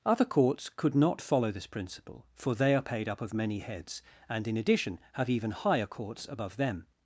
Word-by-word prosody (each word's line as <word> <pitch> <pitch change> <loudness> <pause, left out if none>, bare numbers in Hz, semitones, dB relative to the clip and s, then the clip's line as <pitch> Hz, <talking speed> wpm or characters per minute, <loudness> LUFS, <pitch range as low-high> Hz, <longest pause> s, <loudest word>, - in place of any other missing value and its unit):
Other 235 +4 +5
courts 140 - +3
could 150 -3 0
not 150 +4 +5
follow 125 -7 +2
this 100 -3 -9
principle, 95 -4 -10
for 120 - -2
they 135 +2 +5
are 135 - +4
paid 120 -6 -4
up 100 +1 -4
of 115 -2 -6
many 110 -2 -1
heads - - -9 0.3
and, 110 -1 -3
in 110 -1 -1
addition, 110 - +2
have 130 -1 -1
even 115 -3 0
higher - - +2
courts - - -9
above 100 0 -8
them. 125 -12 -2
115 Hz, 205 wpm, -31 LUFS, 105-140 Hz, 0.3 s, Other